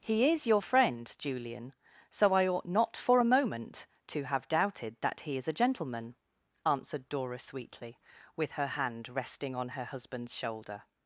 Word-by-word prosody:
"He 230 +7 +4
is 315 -6 +1
your 210 -3 +5
friend, 190 - +3
Julian, 125 -2 -6 0.3
so 205 -2 +4
I 190 -1 +6
ought 180 -1 0
not 225 +6 +2
for 250 0 +5
a 245 - +6
moment 235 - +2 0.2
to 145 -2 -3
have 135 0 -2
doubted 160 - 0
that - - -1
he 145 -4 -4
is 130 +3 -4
a - - +1
gentleman," 135 - -1 0.5
answered 140 -1 0
Dora 130 -3 -4
sweetly, 120 -2 -8 0.4
with 155 -2 -2
her 145 -2 -1
hand 115 -3 -3
resting 130 +1 -4
on 125 0 -3
her 125 -1 -6
husband's 120 -2 -6
shoulder. 110 -4 -5
135 Hz, 170 wpm, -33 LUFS, 120-195 Hz, 0.5 s, I